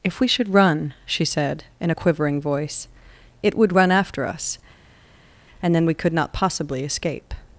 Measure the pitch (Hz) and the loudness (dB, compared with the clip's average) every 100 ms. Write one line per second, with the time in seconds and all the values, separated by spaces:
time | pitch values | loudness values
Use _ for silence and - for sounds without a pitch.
0 | 185 - 254 - 214 196 190 156 151 - | -4 0 0 0 2 4 6 2 -4 -10
1 | - - 160 - 139 147 - _ 170 160 | -8 -4 -2 0 -2 -4 -12 _ -4 0
2 | 175 151 147 143 147 143 147 - - - | 0 2 0 -2 -2 -2 -4 -10 -14 -20
3 | - - - _ 202 - 214 180 185 185 | -20 -20 -20 _ -2 2 4 6 4 4
4 | 190 - 131 165 - - - - - - | 0 -4 -6 -6 -10 -10 -16 -20 -20 -20
5 | - - - - - - 165 170 165 156 | -20 -20 -20 -20 -20 -4 0 2 2 0
6 | 175 165 147 - 185 - 147 131 143 - | 0 0 -2 -2 -2 -2 -6 -6 -6 -4
7 | 127 131 _ - - | -6 -8 _ -14 -14